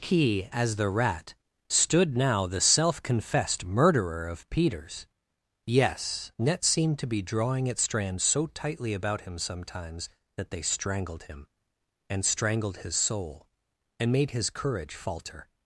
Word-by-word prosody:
He, 120 - +1
as 120 -3 -1
the 105 -2 0
Rat, 115 +4 -2 0.3
stood 160 -6 +5
now 125 -8 +2
the 90 0 -5
self 165 - +6
confessed 120 -5 -1
murderer 90 - +2
of 85 -1 -11
Peters! 165 0 -2 0.6
Yes, 125 +2 +1
net 150 +10 0
seemed 160 -3 +4
to 140 - -5
be 110 -4 -2
drawing 115 +7 -2
its 125 - +1
strands 95 -5 -1
so 150 +3 +4
tightly 150 -7 -6
about 105 +1 -4
him 90 -4 -12
sometimes 85 -1 -8 0.3
that - - -8
they - - -8
strangled 95 -5 -3
him, 75 0 -17 0.6
and 95 0 -3
strangled 105 -4 +1
his 85 -2 -8
soul, 85 - -1 0.5
and 115 +1 +1
made 140 +1 +2
his 115 -6 -1
courage 115 - -5
falter. - - -10
110 Hz, 145 wpm, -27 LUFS, 90-130 Hz, 0.6 s, self